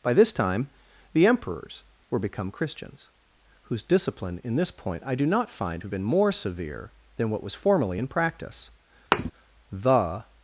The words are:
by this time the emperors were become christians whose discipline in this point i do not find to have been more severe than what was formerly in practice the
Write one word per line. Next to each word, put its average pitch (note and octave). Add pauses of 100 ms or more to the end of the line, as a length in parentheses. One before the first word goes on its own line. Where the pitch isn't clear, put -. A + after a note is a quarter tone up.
by B2
this G#3+
time G2+ (440)
the E3
emperors - (260)
were B2+
become G2
christians - (540)
whose A2+
discipline F#2
in A#2
this F3
point -
i C3+
do C#3
not G#3
find E2+
to F2
have G2
been F#2+
more F#3
severe E2+ (240)
than A2+
what G#2+
was G2+
formerly A#2
in B2+
practice - (1000)
the G2+ (140)